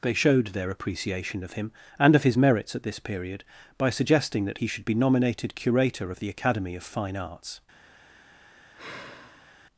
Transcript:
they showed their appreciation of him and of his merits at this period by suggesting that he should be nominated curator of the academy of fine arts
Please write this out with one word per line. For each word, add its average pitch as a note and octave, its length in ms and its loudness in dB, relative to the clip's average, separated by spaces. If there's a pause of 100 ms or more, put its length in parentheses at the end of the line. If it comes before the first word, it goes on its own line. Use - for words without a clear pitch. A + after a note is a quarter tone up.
they A#2+ 120 0
showed B2+ 340 4
their F#2+ 240 -4
appreciation F#2 720 -6
of F#2 100 -12
him G#2+ 180 -6 (280)
and D3 160 8
of C#3+ 80 4
his B2 140 4
merits B2+ 380 4
at B2 100 -6
this G#2+ 160 -6
period F#2+ 440 -8 (340)
by C3 120 2
suggesting C3 560 2
that G#2 140 -6
he A2+ 100 -2
should - 180 -8
be A2+ 80 0
nominated B2 640 2
curator A#2+ 560 0
of F2+ 100 -8
the G2+ 100 -6
academy G2 460 -2
of F2 80 -12
fine G2 320 -6
arts F2 460 -12 (2250)